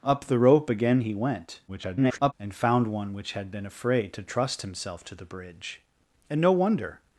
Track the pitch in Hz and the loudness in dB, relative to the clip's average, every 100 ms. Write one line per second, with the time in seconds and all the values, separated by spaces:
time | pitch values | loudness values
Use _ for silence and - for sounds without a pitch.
0 | 139 139 - 123 123 151 151 107 117 127 | 0 -2 0 6 8 8 4 0 4 2
1 | 110 104 127 104 - - - 95 - 92 | 2 -2 -2 -4 -8 -20 -14 -10 -6 0
2 | 131 - 139 - 101 98 117 120 113 107 | 0 2 0 0 -12 0 2 4 2 -2
3 | 101 101 101 110 95 101 101 - 123 127 | -6 -8 -8 -8 -8 -10 -10 -6 0 0
4 | 98 - 92 120 131 - 98 90 98 90 | 0 -8 -6 -2 -2 -4 -10 -10 -10 -12
5 | - 92 92 92 90 85 - - _ _ | -14 -16 -14 -14 -14 -14 -16 -16 _ _
6 | _ _ _ 147 175 185 190 208 90 - | _ _ _ 2 4 4 4 2 -2 -10
7 | _ | _